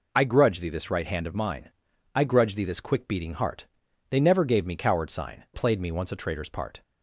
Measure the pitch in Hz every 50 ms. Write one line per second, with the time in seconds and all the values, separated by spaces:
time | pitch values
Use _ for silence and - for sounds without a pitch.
0 | _ _ _ 131 139 123 113 139 143 117 87 90 87 82 76 80 - - 92 87
1 | 82 87 98 87 82 82 80 104 110 101 76 65 - - _ _ _ _ _ _
2 | _ _ _ 135 147 127 120 123 117 110 98 104 98 87 87 - - - 139 127
3 | - - 104 90 82 80 80 - - 80 - - - _ _ _ _ _ _ _
4 | _ _ 131 135 143 170 185 185 170 123 120 104 85 90 85 - - 120 95 85
5 | 80 - - - 73 58 53 - - _ _ - - 120 110 95 90 85 82 85
6 | 95 - 104 - - 92 78 73 76 - - - 67 52 - - _ _ _ _